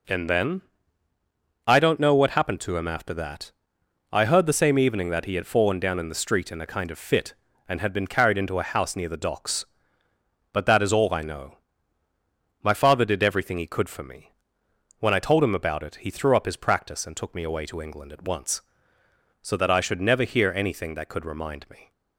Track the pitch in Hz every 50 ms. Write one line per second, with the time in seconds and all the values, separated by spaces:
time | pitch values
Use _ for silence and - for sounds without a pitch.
0 | _ - 95 90 85 85 87 87 98 143 180 190 _ _ _ _ _ _ _ _
1 | _ _ _ _ _ _ _ _ _ _ _ _ _ - 123 139 160 160 160 143
2 | 147 147 143 139 139 131 - 151 156 - 104 87 - - 87 85 82 85 82 82
3 | - - 85 80 80 71 73 - - - _ _ _ _ _ _ _ _ _ _
4 | _ _ - 107 110 107 156 185 180 156 143 - 165 151 139 139 131 131 113 101
5 | 90 87 85 82 - 101 92 87 85 - - 120 110 101 95 90 92 92 92 87
6 | 82 80 80 - - - 113 95 87 - 87 82 80 - - 101 90 80 78 -
7 | - - - 98 - - - _ _ _ _ _ _ - 92 80 101 104 92 101
8 | 95 - - - 123 110 101 98 101 92 95 90 - - - 110 92 - - 98
9 | 87 80 82 78 - 87 71 - _ - - - - _ _ _ _ _ _ _
10 | _ _ _ _ _ _ _ _ _ _ - 101 95 - 110 104 101 98 110 107
11 | 110 92 87 80 78 78 76 71 67 69 - _ _ _ _ _ _ _ _ _
12 | _ _ _ _ _ _ _ _ _ _ _ _ - 104 104 - - 139 139 120
13 | 117 101 104 90 104 104 92 98 90 - 92 87 82 - - - 104 - - -
14 | 71 65 65 - - _ _ _ _ _ _ _ _ _ _ _ _ _ _ _
15 | - 107 101 92 - - 151 160 151 117 98 87 - 82 76 76 76 76 - -
16 | - 98 - - - 139 127 110 - 98 90 - - - 101 - - - 85 -
17 | - 87 - - - - - 90 82 80 80 78 78 - - 82 78 78 76 76
18 | 71 71 76 - - 92 90 73 - - - - _ _ _ _ _ _ _ _
19 | _ _ _ _ _ _ _ _ _ - 107 87 92 92 92 92 90 - 104 87
20 | 95 110 127 127 123 - - 123 104 92 87 95 101 95 - - 87 80 78 76
21 | 78 _ - - - 80 76 78 80 78 76 73 - _ - - - _ _ _
22 | _ _ _